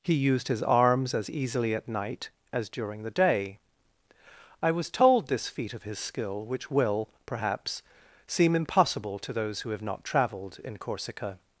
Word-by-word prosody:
He 170 - +2
used 135 -4 +2
his 125 -5 -1
arms 125 +1 +5
as 105 - -2
easily 125 -6 -1
at 110 - -6
night 105 -3 -5 0.2
as 115 -6 -3
during 110 -2 -7
the 115 - -6
day. 105 - +2 1.0
I 165 - +4
was 170 0 -2
told 255 -2 +6
this - - -1
feat 120 -7 -6
of 115 - -11
his 105 -1 -8
skill, 105 0 -5
which 130 +5 -6
will, 110 -6 +2 0.2
perhaps, - - -3 0.4
seem 170 -1 +4
impossible 160 - +2
to - - -7
those 105 -2 -3
who - - -7
have 105 -1 -4
not 100 -3 -6
travelled 95 -1 -1
in - - -9
Corsica. 100 -2 -7
115 Hz, 170 wpm, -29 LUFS, 105-140 Hz, 1.0 s, told